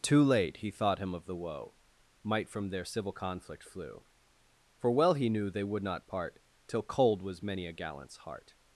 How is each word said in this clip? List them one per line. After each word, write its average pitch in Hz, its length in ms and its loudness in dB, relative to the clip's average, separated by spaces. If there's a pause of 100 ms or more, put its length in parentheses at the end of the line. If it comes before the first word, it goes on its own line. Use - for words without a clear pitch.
Too 147 220 8
late 110 340 4
he 104 140 -4
thought 98 280 2
him 95 140 -2
of 85 120 -8
the 92 100 -6
woe 78 400 -8 (480)
Might 107 260 0
from 101 200 -4
their 92 160 -4
civil 101 260 -4
conflict 92 520 -8
flew; 73 400 -12 (720)
For 120 140 2
well 160 220 6
he 135 160 2
knew 104 200 0
they 101 140 -2
would 101 200 -2
not 92 240 -4
part 90 320 -6 (280)
Till 117 140 -2
cold 110 400 4
was 92 220 -8
many 95 240 -4
a 85 60 -10
gallants 76 440 -10
heart. - 380 -14 (200)